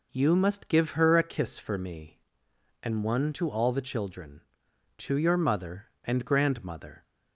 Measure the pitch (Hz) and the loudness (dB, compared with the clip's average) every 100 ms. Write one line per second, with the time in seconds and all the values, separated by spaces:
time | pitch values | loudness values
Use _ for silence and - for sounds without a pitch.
0 | _ 127 139 180 196 196 - 160 160 156 | _ 0 2 4 2 0 2 2 2 4
1 | 160 165 165 - 123 - - 98 90 82 | 6 6 2 -2 -4 -4 -4 -4 -4 -8
2 | 78 _ _ _ _ _ _ _ 117 110 | -12 _ _ _ _ _ _ _ -4 -2
3 | 107 120 147 143 165 107 123 127 127 120 | 0 0 -2 -2 -4 0 0 0 -4 -4
4 | 101 92 76 71 _ _ _ _ _ - | -6 -8 -14 -16 _ _ _ _ _ -16
5 | - 143 165 180 151 101 87 92 - _ | -4 0 2 2 2 0 -4 -12 -16 _
6 | - 127 120 139 143 127 90 82 76 76 | -2 -2 2 2 2 -2 -6 -10 -12 -18
7 | _ _ _ | _ _ _